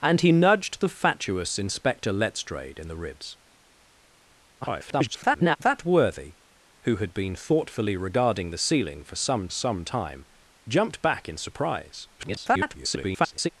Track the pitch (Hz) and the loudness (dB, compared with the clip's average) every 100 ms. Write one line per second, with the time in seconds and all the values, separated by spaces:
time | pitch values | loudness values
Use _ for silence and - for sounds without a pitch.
0 | 151 170 180 165 180 208 - - 190 - | 6 6 8 8 8 6 2 -2 -2 2
1 | 175 - - 92 85 - 98 - 135 - | 0 0 -2 -2 -2 -4 -4 0 -2 0
2 | 113 98 107 - - 71 67 - 80 80 | -2 0 0 -2 -8 -8 -10 -12 -10 -8
3 | 82 - - - _ _ _ _ _ _ | -10 -10 -16 -16 _ _ _ _ _ _
4 | _ _ _ _ _ _ 131 82 - 143 | _ _ _ _ _ _ -6 -6 -2 -2
5 | - - - 285 170 151 - 285 170 175 | -2 0 0 2 2 2 0 0 2 4
6 | 110 76 71 - _ _ _ _ - 104 | 4 0 -16 -20 _ _ _ _ -2 0
7 | 101 101 95 90 - 160 - - 104 95 | -2 -2 -4 -4 2 2 2 -4 -2 -2
8 | 92 123 123 101 85 85 - 156 82 73 | 0 2 2 2 -4 -4 0 0 0 -6
9 | - - - 123 90 - 127 98 85 123 | -12 -6 -2 -2 -2 -4 -2 -2 -4 -4
10 | 82 67 - - _ _ - 151 220 - | -4 -10 -18 -20 _ _ 0 2 2 0
11 | 160 113 - 80 - - 160 104 - - | -2 -2 -6 -10 -10 -4 -4 -4 -8 -18
12 | - _ - 101 - 214 294 - - - | -20 _ -8 -8 0 0 0 -4 -6 -4
13 | 98 95 165 - 170 _ | -4 0 0 0 -6 _